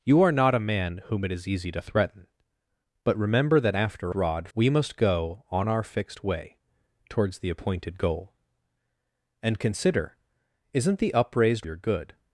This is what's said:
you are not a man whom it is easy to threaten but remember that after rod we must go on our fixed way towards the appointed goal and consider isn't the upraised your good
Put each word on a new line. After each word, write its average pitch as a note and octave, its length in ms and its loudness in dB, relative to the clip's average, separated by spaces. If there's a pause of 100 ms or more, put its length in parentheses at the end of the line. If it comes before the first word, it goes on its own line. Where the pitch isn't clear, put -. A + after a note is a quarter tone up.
you D3 180 6
are F#3 100 6
not C3 240 4
a A#2+ 40 0
man G2 460 -2
whom G#2 180 -2
it F#2 80 -4
is F2 160 -6
easy F2+ 260 -2
to E2+ 80 -6
threaten - 460 -2 (760)
but G2+ 140 0
remember B2+ 420 2
that G#2+ 160 0
after F#2+ 400 -4
rod E2 420 -2
we A#2 140 4
must D3 280 0
go F2 540 0
on F#2+ 160 -2
our A2 160 -2
fixed - 400 -8
way F2 340 -4 (500)
towards G2+ 320 -4
the F#2 100 -4
appointed F2 500 -6
goal F2 340 -4 (1080)
and A2 160 0
consider A#2 580 -2 (560)
isn't D#3+ 260 0
the A3 140 0
upraised A#2 540 2
your D#2+ 140 -10
good F#2 380 -4 (200)